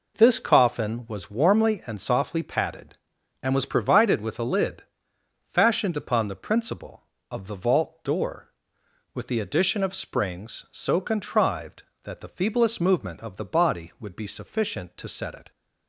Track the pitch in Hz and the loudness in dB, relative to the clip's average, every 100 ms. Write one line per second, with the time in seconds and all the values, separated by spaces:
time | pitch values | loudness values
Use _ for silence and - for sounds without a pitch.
0 | _ - 240 - - 143 123 - 107 117 | _ 6 6 6 4 6 6 2 -4 -4
1 | 117 104 - 104 160 220 220 214 - 107 | -6 -8 -6 2 4 6 2 0 -6 -6
2 | - 127 143 160 139 - 90 - - - | 0 0 0 -4 -4 -2 -2 -4 -18 -20
3 | _ _ _ _ 135 135 - 127 113 175 | _ _ _ _ 0 0 2 0 4 4
4 | 220 139 107 - 117 190 123 87 _ _ | 4 0 -2 -4 -2 0 -2 -4 _ _
5 | _ _ _ _ _ - 220 220 196 147 | _ _ _ _ _ 2 2 2 -2 -4
6 | - 120 104 95 - 226 - 90 76 - | 0 0 0 -6 -2 -2 0 -8 -10 -16
7 | _ _ _ 120 95 98 120 139 156 _ | _ _ _ -10 -8 -2 2 2 2 _
8 | - 170 107 - - _ _ _ _ _ | -4 -2 -2 -6 -16 _ _ _ _ _
9 | _ 127 - 120 98 - 185 202 190 - | _ -10 -4 -2 0 0 0 0 -2 -4
10 | - 127 98 90 110 - - - - 170 | -2 -2 -2 -4 -10 -14 -14 -8 -2 -2
11 | 185 220 - 220 151 82 80 - _ _ | 0 -4 0 0 2 -2 -10 -16 _ _
12 | - 92 - - 202 233 226 - 175 175 | -14 -12 -14 -4 -2 2 0 2 0 0
13 | 92 - 113 95 101 160 170 87 82 _ | -2 -8 -10 -8 -2 2 2 0 -8 _
14 | 104 90 104 - 101 - - - 90 - | -12 -8 -8 -8 -6 -4 -2 -4 -10 -10
15 | 107 - 92 - - _ _ _ | -8 -6 -8 -10 -20 _ _ _